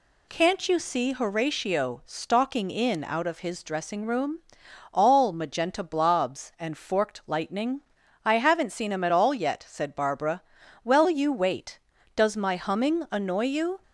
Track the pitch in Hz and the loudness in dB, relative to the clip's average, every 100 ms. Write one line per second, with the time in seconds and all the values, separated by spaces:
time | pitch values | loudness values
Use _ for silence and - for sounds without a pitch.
0 | _ _ _ - 330 381 - 349 - 254 | _ _ _ 2 2 2 0 -2 0 -2
1 | 247 254 220 208 269 285 208 160 127 120 | -2 -2 -2 0 0 -2 -2 0 -2 -6
2 | - - - 240 262 247 190 202 247 175 | -14 -14 2 2 2 -2 -4 -2 0 -2
3 | - 160 175 160 175 175 - 156 - 208 | -4 -4 -4 -6 -8 -8 -6 -8 -6 -8
4 | 214 240 277 330 _ _ - - - - | -4 -2 -2 -6 _ _ -20 -20 -4 4
5 | 220 277 247 165 156 170 170 196 175 160 | 6 6 4 0 -6 -4 -4 -4 -6 2
6 | 165 175 127 135 - _ 165 156 - 190 | 4 4 0 -6 -20 _ -10 -10 -2 -2
7 | 208 - - 156 165 190 233 277 _ _ | -2 -6 -4 -4 -4 -6 -6 -6 _ _
8 | _ _ 220 226 285 302 240 - 214 190 | _ _ 0 2 4 2 0 -4 -4 -2
9 | 175 170 226 269 151 - - - 143 135 | 2 4 4 2 -2 -4 -10 -6 -6 -2
10 | 143 135 151 175 _ _ - - 226 277 | -4 -2 -4 -4 _ _ -20 -14 2 4
11 | 339 302 285 247 185 135 - - _ _ | 4 2 -2 0 -2 -2 -10 -20 _ _
12 | _ - 220 214 196 180 - 202 277 330 | _ 0 0 2 -4 -4 -2 0 0 0
13 | 302 208 190 180 254 294 339 381 _ | -2 -4 -2 -2 -2 -2 -4 -6 _